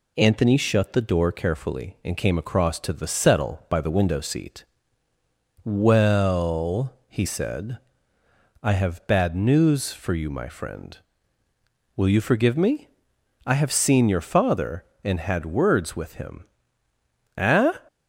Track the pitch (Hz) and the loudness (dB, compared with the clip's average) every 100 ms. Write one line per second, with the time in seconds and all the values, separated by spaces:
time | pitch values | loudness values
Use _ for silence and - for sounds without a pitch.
0 | _ - 107 107 120 135 - 104 95 127 | _ 2 4 6 4 4 2 0 0 -2
1 | 110 85 85 - 95 80 - 65 - - | 0 0 0 0 -4 -4 -6 -8 -12 -10
2 | 82 85 101 87 - 98 85 - - 76 | -8 -2 -2 -2 -2 0 0 -2 -8 -8
3 | 80 - 165 92 62 - _ 82 78 87 | -8 0 2 2 -2 -8 _ -2 0 0
4 | 98 73 - - 50 - _ _ _ _ | 0 -2 -6 -10 -12 -20 _ _ _ _
5 | _ _ _ _ _ _ 117 101 110 110 | _ _ _ _ _ _ -6 2 4 6
6 | 107 101 98 90 85 82 82 98 131 _ | 4 2 2 0 -2 -2 -2 -4 -6 _
7 | _ - 92 - 58 62 107 123 _ _ | _ -6 -6 -4 -6 -6 -10 -14 _ _
8 | _ _ _ _ _ _ 113 98 95 82 | _ _ _ _ _ _ -2 0 0 -4
9 | - 98 87 87 110 147 160 143 - - | 0 2 2 0 2 4 4 2 -4 -8
10 | - 85 78 67 60 - 50 50 50 - | -4 -2 -2 -6 -10 -10 -12 -12 -16 -20
11 | _ _ _ _ _ _ _ _ _ - | _ _ _ _ _ _ _ _ _ 0
12 | 98 104 - 117 120 135 196 302 - _ | 2 2 2 2 2 2 0 -2 -8 _
13 | _ _ _ _ - 135 151 - - 131 | _ _ _ _ -4 0 0 0 2 4
14 | 113 92 - 175 247 143 62 82 _ _ | 4 0 -2 -2 0 -2 -4 -8 _ _
15 | 104 90 - 90 80 92 196 131 80 - | -4 -4 -2 -4 -4 -2 0 0 -2 -10
16 | 78 - - - - _ _ _ _ _ | -10 -12 -14 -14 -20 _ _ _ _ _
17 | _ _ _ - 101 170 277 - _ _ | _ _ _ -4 2 2 2 -2 _ _